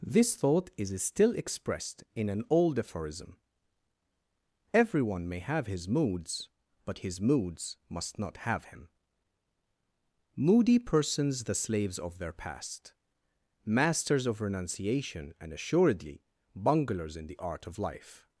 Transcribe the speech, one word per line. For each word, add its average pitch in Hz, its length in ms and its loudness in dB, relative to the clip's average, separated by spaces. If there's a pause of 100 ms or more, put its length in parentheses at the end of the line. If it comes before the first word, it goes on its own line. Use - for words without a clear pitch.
This 214 340 4
thought 160 420 2
is 95 260 -4
still 220 320 2
expressed - 680 -6 (120)
in 107 140 0
an 101 200 -2
old 160 300 4
aphorism. 82 580 -8 (1400)
"Everyone 117 560 2
may 87 100 -4
have 139 280 -4
his 90 200 -6
moods; 101 640 0 (360)
but 98 140 -6
his 92 220 -6
moods 101 560 0 (100)
must - 300 -8
not 101 200 -8
have 110 280 -4
him." - 240 -20 (1500)
Moody 220 440 6
persons 143 640 2
the 107 100 -2
slaves 104 460 0
of 87 180 -8
their 87 160 -8
past, - 600 -12 (720)
masters 135 600 2
of 110 160 0
renunciation 95 1000 -4
and 82 140 -12
assuredly 90 720 0 (320)
bunglers 104 600 0
in 80 120 -10
the - 100 -14
art 85 300 -8
of 87 100 -12
life. - 500 -8 (120)